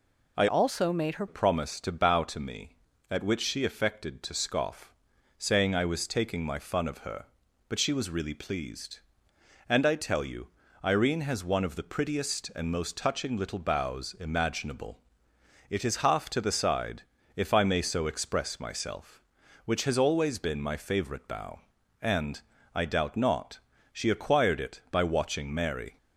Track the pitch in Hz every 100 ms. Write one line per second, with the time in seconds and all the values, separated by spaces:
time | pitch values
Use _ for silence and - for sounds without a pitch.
0 | _ _ _ - - 139 262 - 175 175
1 | 156 - 202 - 208 80 73 - - 82
2 | 87 85 80 - 67 55 - _ _ _
3 | _ 92 95 117 - 135 123 - 107 -
4 | 80 67 - 82 - 82 53 - - _
5 | _ _ _ _ - 101 98 92 87 85
6 | - 120 113 87 78 71 - 90 80 69
7 | - 52 - _ _ _ _ 110 - 143
8 | 101 82 76 73 - 95 67 52 - -
9 | _ _ _ _ _ - - 120 151 156
10 | - 78 69 60 60 _ _ _ 92 101
11 | 127 165 143 117 87 95 92 - - -
12 | 147 147 139 - - - 82 87 85 -
13 | 139 - 139 113 95 101 85 76 65 65
14 | 64 - 82 82 82 76 76 62 53 -
15 | _ _ _ _ _ - _ 101 120 -
16 | 135 160 - 127 107 - 95 67 58 58
17 | - _ _ - 95 110 98 90 82 87
18 | 78 - - 85 71 - 58 - - 50
19 | - - _ _ _ - - 113 143 127
20 | 135 165 156 113 85 73 73 76 - 98
21 | 78 69 - 53 50 50 _ _ _ _
22 | 113 92 73 71 _ _ _ 85 85 85
23 | 73 110 123 71 - - _ _ _ -
24 | 113 104 - 147 113 71 65 - _ 90
25 | 87 80 76 - 71 76 82 64 57 _
26 | _